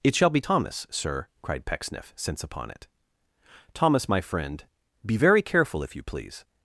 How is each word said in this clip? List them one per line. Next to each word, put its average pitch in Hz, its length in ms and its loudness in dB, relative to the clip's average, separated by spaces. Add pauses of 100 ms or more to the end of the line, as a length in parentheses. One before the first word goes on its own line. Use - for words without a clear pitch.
'It 139 120 4
shall 175 160 6
be 147 100 2
Thomas, - 500 -2
sir,' 69 380 -4 (140)
cried 67 240 -6
Pecksniff, - 500 -8
'since - 280 -6
upon 58 280 -10
it. - 160 -18 (840)
Thomas, 151 340 2
my 95 140 2
friend, 76 440 -6 (380)
be 110 140 0
very 190 260 6
careful, 151 400 2
if - 140 -8
you 64 60 -10
please. - 440 -10 (180)